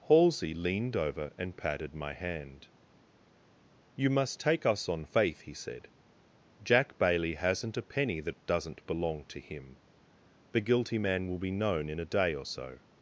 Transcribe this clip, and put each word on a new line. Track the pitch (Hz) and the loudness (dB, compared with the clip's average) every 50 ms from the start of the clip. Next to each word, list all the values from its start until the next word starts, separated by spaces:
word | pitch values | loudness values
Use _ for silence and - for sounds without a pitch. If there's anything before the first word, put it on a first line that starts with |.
| - | 6
Halsey | - 156 160 175 175 151 - - 80 78 | 8 8 8 8 6 4 0 -4 -4 -4
leaned | 85 87 90 95 101 117 127 117 | -2 0 0 0 0 -2 -2 0
over | 101 78 76 69 80 76 73 - | 0 0 0 -2 -4 -8 -8 -6
and | - 92 92 87 | -6 -6 -6 -6
patted | - - 82 73 71 80 71 73 | -4 -4 -4 -2 -2 -6 -8 -8
my | 76 73 73 69 | -8 -8 -8 -8
hand. | - 90 87 85 78 71 69 67 69 - - _ _ _ _ _ _ _ _ _ _ _ _ _ _ _ _ _ _ _ _ _ _ _ _ _ | -6 -6 -6 -6 -6 -8 -12 -16 -18 -20 -20 _ _ _ _ _ _ _ _ _ _ _ _ _ _ _ _ _ _ _ _ _ _ _ _ _
"You | - 135 135 | 0 2 4
must | 135 135 135 127 - - | 4 2 2 0 -4 -2
take | - 151 165 160 - | 2 2 2 4 2
us | 127 107 - - - | 2 2 2 -2 -4
on | 85 80 78 | -4 -4 -4
faith," | - - 117 107 87 78 - | 0 2 4 4 4 0 -4
he | - 76 71 | -14 -14 -14
said. | - - - 60 60 - - _ _ _ _ _ _ _ _ _ _ _ _ _ _ 104 | -10 -10 -10 -10 -12 -14 -20 _ _ _ _ _ _ _ _ _ _ _ _ _ _ 0
"Jack | 98 120 123 139 - - | 4 4 4 4 0 0
Bailey | _ 98 90 87 85 82 82 80 | _ 2 4 4 2 0 -2 -4
hasn't | 73 87 90 95 - - 113 110 | 0 0 0 0 0 -2 -6 -6
a | 127 | -6
penny | - _ - 139 143 123 87 78 | -8 _ -4 -2 -2 0 -2 -2
that | 73 82 80 - _ | -4 -6 -8 -6 _
doesn't | - 87 85 78 80 73 - _ | 0 0 0 0 -4 -12 -12 _
belong | - 85 82 85 82 80 76 69 | -6 -4 -2 -2 -2 -4 -6 -10
to | - - 73 | -12 -14 -16
him; | - - 78 71 67 65 65 _ _ _ _ _ _ _ _ _ _ _ _ _ _ _ | -12 -12 -12 -12 -12 -16 -20 _ _ _ _ _ _ _ _ _ _ _ _ _ _ _
the | - 117 | -4 -2
guilty | 104 110 120 123 117 - 117 | 2 2 2 2 2 0 -2
man | 110 104 98 92 92 92 | 0 0 2 0 0 0
will | 90 90 87 | -2 -4 -4
be | 95 92 | -2 -4
known | 95 98 107 107 92 78 76 76 | -2 0 0 0 0 0 -2 -4
in | 76 82 | -4 -6
a | 82 80 | -4 -2
day | - 101 92 87 76 | 0 2 2 2 0
or | 69 65 | -4 -8
so." | - - - 64 65 65 64 _ _ _ _ | -10 -10 -10 -10 -10 -12 -16 _ _ _ _